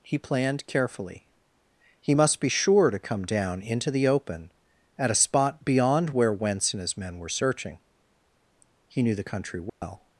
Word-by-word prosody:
He 150 - -3
planned 140 -1 -2
carefully. 120 -9 -4 0.7
He 145 - +1
must 155 +1 +5
be 140 - 0
sure 195 - +5
to 100 - -5
come 100 -3 -6
down 95 -2 -3
into 115 +6 -3
the 135 0 +1
open 90 - -1 0.4
at - - -1
a - - +2
spot 140 +2 +3
beyond 140 +5 +2
where 120 -5 +2
Wentz 100 -2 0
and 100 - -8
his 90 - -3
men 90 -3 -11
were 85 -2 -12
searching. 130 +9 -3 1.1
He 130 - -3
knew 115 -3 +1
the 100 - -6
country - - -9
well. - - -13
120 Hz, 170 wpm, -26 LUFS, 100-140 Hz, 1.1 s, must